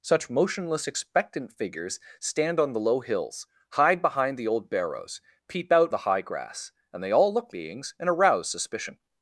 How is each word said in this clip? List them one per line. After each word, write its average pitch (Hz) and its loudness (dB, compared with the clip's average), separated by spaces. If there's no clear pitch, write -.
Such - 0
motionless 160 0
expectant 151 -4
figures 87 -6
stand 160 0
on 143 2
the 113 -2
low 113 2
hills, 87 -4
hide 170 4
behind 139 0
the 117 -4
old 110 0
barrows, 76 -4
peep - -4
out 165 6
the 104 -2
high 95 0
grass, 67 -10
and 90 -8
they 98 -2
all 185 6
look 233 -4
beings 90 -10
and 170 -2
arouse 165 2
suspicion. - -8